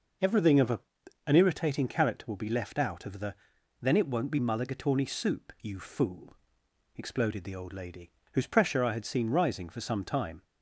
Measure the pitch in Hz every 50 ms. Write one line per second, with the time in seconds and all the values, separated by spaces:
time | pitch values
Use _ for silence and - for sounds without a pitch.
0 | _ _ _ _ 190 190 208 214 160 165 143 139 131 113 120 - _ _ _ _
1 | _ - _ _ _ - 143 165 190 185 165 - - 156 135 - 131 120 - -
2 | 156 123 104 - - - 104 92 107 104 113 120 107 - - 151 139 104 87 -
3 | - 107 92 98 104 101 98 _ _ _ _ _ _ _ _ _ - 131 147 208
4 | - 135 123 117 120 139 147 143 123 117 110 110 123 120 131 - - 143 135 135
5 | 135 - - - - 220 170 - _ - - _ - 110 98 92 - - - -
6 | 117 92 90 - - - - _ _ _ _ _ _ _ _ _ _ _ _ -
7 | - - - 131 117 107 98 101 87 98 95 92 92 90 95 95 90 90 87 90
8 | 87 _ _ _ _ _ _ 135 120 - - 226 196 - - 131 123 120 107 117
9 | 107 - - 123 117 113 123 170 180 139 98 - 90 85 - 120 - - 117 101
10 | 92 - - 139 107 82 80 80 _ _ _ _